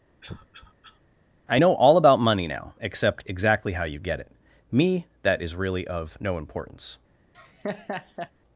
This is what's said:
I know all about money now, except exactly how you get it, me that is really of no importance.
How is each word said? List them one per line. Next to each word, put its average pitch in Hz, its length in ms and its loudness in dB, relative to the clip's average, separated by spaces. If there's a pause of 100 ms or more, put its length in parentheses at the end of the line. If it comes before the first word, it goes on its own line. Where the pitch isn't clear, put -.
(1500)
I 123 100 4
know 170 160 4
all 143 220 6
about 151 220 8
money 107 300 2
now, - 320 -10
except 107 460 -2
exactly 104 480 -2
how 85 100 -6
you 76 160 -8
get 85 220 -6
it, - 100 -20 (400)
me 175 360 0 (160)
that 92 180 0
is 85 140 -8
really 92 300 -4
of 82 360 -10
no 95 160 -6
importance. - 600 -12 (1600)